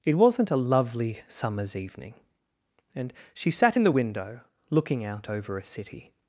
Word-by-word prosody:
It 155 -1 +3
wasn't 235 +3 +6
a 145 - +2
lovely 120 -3 +1
summer's 100 -2 -4
evening, 95 -1 -11 0.8
and 125 -1 -7 0.2
she 170 - -1
sat 240 +7 +5
in 245 - +4
the 195 - +7
window 115 - -1 0.3
looking 150 -6 +1
out 105 0 -8
over 105 -2 -5
a 95 - -8
city. - - -9
120 Hz, 160 wpm, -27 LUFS, 105-155 Hz, 0.8 s, the